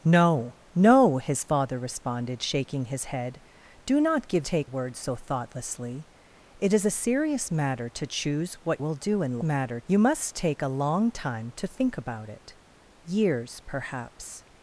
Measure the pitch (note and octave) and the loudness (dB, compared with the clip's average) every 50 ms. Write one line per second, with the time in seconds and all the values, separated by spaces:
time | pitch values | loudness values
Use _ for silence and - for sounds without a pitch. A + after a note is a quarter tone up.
0 | - D#3+ E3+ F3 F3 E3+ D#3+ C3 A#2 A#2+ - - - - - F3 F#3 A3 B3 C4+ | 6 6 6 8 8 6 4 2 -2 -6 -10 -18 -20 -6 2 6 8 8 10 10
1 | C4 F#3+ C3 C3 - - C#3+ - - - D#3 C#3+ C3+ B2 C3 B2 B2 B2 - - | 8 6 4 2 0 -2 -4 -4 0 0 2 2 2 0 -2 -6 -6 -8 -8 -6
2 | - B2+ A#2+ A#2+ A#2+ A#2 B2+ A#2+ - - - C#3 B2+ - - C#3 B2+ A2 C#3 C3 | -6 -4 -4 -4 -4 -6 -6 -6 -6 -2 -2 -2 -2 -2 -4 -4 -4 -4 -4 -6
3 | - - - B2+ B2 B2+ C3 - - - - - - - - - - - C4 D4 | -6 -6 -6 -6 -6 -8 -10 -12 -20 -20 -20 -20 -20 -20 -20 -14 -2 2 2 4
4 | D4+ D#4+ D#4+ C#4+ - - - E3+ C#3 - - D#3+ C#3 - C3 C3+ B2+ B2+ B2 - | 4 4 2 0 0 0 -2 -2 0 0 -2 -2 -2 -2 -4 -6 -6 -6 -8 -8
5 | - - B2 - - - C#3+ B2+ A#2 - - B2+ - - - - B2 A#2+ B2 C#3+ | -6 -6 -6 -6 -4 -6 -4 -4 -4 -8 -10 -10 -8 -8 -10 -8 -8 -10 -10 -12
6 | D#3 - - - - - - - - - - - G3 G3 G3+ G#3+ F#3 G#3+ - - | -14 -16 -20 -20 -20 -20 -20 -20 -20 -20 -8 -2 0 2 2 4 2 0 -2 0
7 | - A#3 B3 C#4 D#4 D#4 D4 B3+ - - E3+ D#3 C#3+ C#3 C3 A#2+ A#2+ A#2+ - - | 0 0 0 2 2 0 -2 -2 -2 -2 -2 0 0 0 -2 -4 -6 -10 -6 -8
8 | D3+ C3+ - - - D3 D3 D3 E3 F3 - - - D#3+ D#3+ - C#3 D#3 D#3+ C#3 | -8 -6 -6 -4 -2 -2 -2 -2 -2 -4 -8 -8 -4 -4 -2 -2 -2 -4 -4 -4
9 | - G3+ G#3 G3+ E3 B2+ B2 A#2 C#3+ D#3 D3 C#3 C3 A#2+ A#2+ A#2+ - - F#3 G3+ | -2 -2 0 0 0 -2 -2 -2 -2 0 0 0 -2 -2 -6 -10 -2 2 4 4
10 | G#3+ B3+ D#4 - - - - - - E3 C#3+ - D3+ C3+ C3 C3+ C#3+ C#3+ D#3 F#3+ | 6 4 4 0 -4 -8 -6 -2 -2 -2 0 0 -4 -4 -2 0 0 0 2 2
11 | A3+ A#3 - - - C#3 A#2 A2+ A2+ A#2+ - - - F#3+ - - C4 B3+ - - | 0 0 -2 -2 -6 -4 -4 -4 -8 -10 -8 -8 -8 -8 -2 -2 -2 -2 -2 -4
12 | - B2+ A#2 A2 A2 G#2+ G#2+ - - - - - - _ - - - - - - | -8 -8 -8 -8 -10 -14 -14 -18 -18 -20 -20 -20 -20 _ -20 -20 -20 -20 -20 -20
13 | - E3+ F3+ G#3+ A3 F#3 C#3+ A#2+ A#2 B2+ - - - - - C3+ - - - B2+ | -10 -4 0 2 2 4 2 0 -2 -6 -14 -16 -12 -8 -8 -8 -6 -6 -8 -10
14 | A#2+ - - - - - - - - - - - | -10 -12 -14 -16 -16 -16 -16 -16 -20 -20 -20 -20